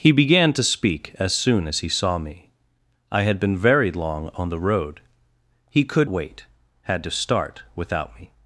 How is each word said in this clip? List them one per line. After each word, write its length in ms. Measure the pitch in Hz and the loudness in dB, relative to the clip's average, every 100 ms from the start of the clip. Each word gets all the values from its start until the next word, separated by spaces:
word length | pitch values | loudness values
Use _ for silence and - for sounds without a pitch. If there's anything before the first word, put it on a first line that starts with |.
| 160 | 6
"He 40 | |
began 400 | 143 139 180 165 | 6 4 4 4
to 100 | 139 | 2
speak 500 | 120 - 107 76 - - | -2 0 -2 -2 -10 -4
as 120 | 95 | -2
soon 360 | - 127 110 80 | 0 2 0 0
as 140 | - | -6
he 80 | 82 | -4
saw 280 | - 95 87 | -2 -2 -2
me. 320 | 76 - _ _ _ _ _ _ _ | -6 -14 _ _ _ _ _ _ _
I 100 | 101 | -2
had 180 | 101 98 | 0 0
been 160 | 101 | 0
very 360 | 95 113 143 104 | 2 4 4 2
long 400 | 85 80 78 78 | -2 -4 -6 -8
on 160 | - 87 | -6 -6
the 100 | 82 | -4
road. 400 | 92 104 73 76 _ _ _ _ _ _ _ | -2 -2 -4 -12 _ _ _ _ _ _ _
He 140 | 143 | 0
could 260 | 139 160 147 | 2 0 0
wait. 380 | 90 69 - - _ _ _ | -2 -6 -14 -20 _ _ _
Had 180 | - 90 | -4 -4
to 80 | 80 | -4
start 520 | - - 113 73 - - | -8 -2 -2 -2 -10 -16
without 440 | - 85 82 - - | -10 -4 -4 -6 -14
me. 120 | 80 _ | -20 _